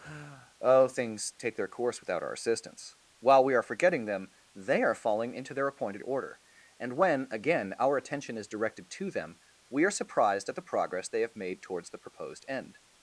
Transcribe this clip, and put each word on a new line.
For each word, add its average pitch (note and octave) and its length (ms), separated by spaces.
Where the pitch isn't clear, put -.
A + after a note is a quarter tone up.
"Oh, C3 280
things A#2 500
take A#2 200
their G2 100
course A#2+ 340
without F2 240
our B1+ 80
assistance. - 640
While C3 240
we C3+ 100
are A#2 100
forgetting D3 420
them, F#2+ 260
they A2+ 260
are A#2 140
falling A2+ 380
into C3 200
their C#3 140
appointed G#2+ 380
order; A#2 340
and B2 160
when, C#3+ 360
again, A2+ 460
our C3+ 200
attention C3 400
is G#2 100
directed G#2+ 440
to G3 200
them, E2+ 300
we D3 140
are G3 80
surprised G#2+ 560
at C3 80
the F3+ 60
progress F#2 480
they A2+ 100
have A2+ 160
made F#2 260
towards F2+ 280
the - 100
proposed - 480
end. - 320